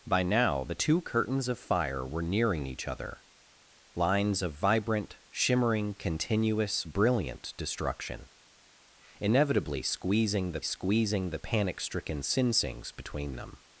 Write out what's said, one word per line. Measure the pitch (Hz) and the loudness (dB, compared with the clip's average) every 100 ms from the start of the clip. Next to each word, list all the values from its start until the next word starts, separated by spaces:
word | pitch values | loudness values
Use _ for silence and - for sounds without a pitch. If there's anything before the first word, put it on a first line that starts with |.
By | - 92 | 2 2
now | 90 107 117 69 | 4 4 2 0
the | 67 | -2
two | 85 - 170 | -2 2 0
curtains | - 117 104 135 123 | 2 -2 0 -2 -2
of | 120 | -6
fire | - 92 73 67 | 0 0 0 -2
were | 65 80 | -4 -2
nearing | 82 101 117 82 | 0 2 2 0
each | 67 64 - | -4 -6 -6
other, | 65 53 - - - - - - - - | -6 -8 -10 -20 -20 -20 -20 -20 -20 -12
lines | - 85 101 101 98 | 0 2 4 2 0
of | 90 | -2
vibrant, | 73 98 113 107 107 104 - - | 0 2 2 2 -2 -2 -14 -14
shimmering, | - - 127 117 110 104 | -2 2 4 4 2 0
continuous, | 101 95 82 - 110 110 107 104 - | -2 -4 -2 0 2 2 2 0 -2
brilliant | 85 98 113 123 71 58 - - | -2 2 4 4 0 -6 -12 -6
destruction, | 78 - 71 - - 62 - - - - - - - - - - | -6 -2 -2 -2 -8 -10 -12 -20 -20 -20 -20 -20 -20 -20 -20 -4
inevitably | 101 127 147 120 78 69 | 2 4 4 2 0 -4
squeezing | - - 92 107 110 101 92 | -2 -2 2 2 2 0 -2
the | 78 | -4
squeezing | - - 92 110 107 101 92 | -6 -2 2 2 2 0 -2
the | 85 | -4
panic | - 110 98 - | -2 0 0 -2
stricken | - 90 - 80 | -6 -4 -4 -4
Sinsings | - - 123 113 - - - | -2 0 2 2 0 -6 -12
between | - - - 71 64 | -12 -8 -6 -6 -6
them. | 104 - - - | -10 -16 -20 -20